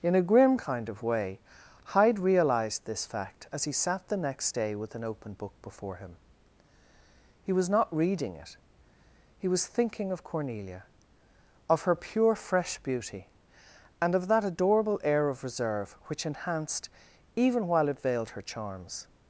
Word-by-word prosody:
In 175 +2 +2
a 185 - +6
grim 255 +7 +7
kind 130 - -3
of 110 +1 -9
way 110 -5 -2 0.5
Hyde 210 +2 +5
realized 145 - +3
this 110 -3 -4
fact - - -9
as 145 - -2
he 150 - -3
sat 180 +6 0
the 210 - -1
next 140 -7 -1
day 105 -1 -2
with 110 +1 -8
an 115 -1 -8
open 105 -2 -8
book 100 +1 -11
before 95 -2 -11
him. 95 -3 -16 1.2
He 190 - -3
was 185 0 +2
not 210 -4 +3
reading 165 - 0
it; 75 - -17 0.8
he 190 - -2
was 185 0 +2
thinking 220 -5 -2
of 180 - -6
Cornelia 110 - -7 0.9
of 165 -1 +4
her 175 -2 +4
pure, 225 +5 +3
fresh 185 -3 -1
beauty; 120 - -6 0.7
and 170 +1 +2
of 185 0 +1
that 220 0 +5
adorable 205 +3 +2
air 150 0 +3
of 135 -1 -8
reserve, 115 -6 -4
which 155 +1 -5
enhanced, 155 0 -4 0.4
even 245 -3 +3
while 165 -4 +3
it 140 -2 -2
veiled 120 -4 -2
her 100 - -9
charms. 95 -4 -9
150 Hz, 160 wpm, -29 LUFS, 110-185 Hz, 1.2 s, grim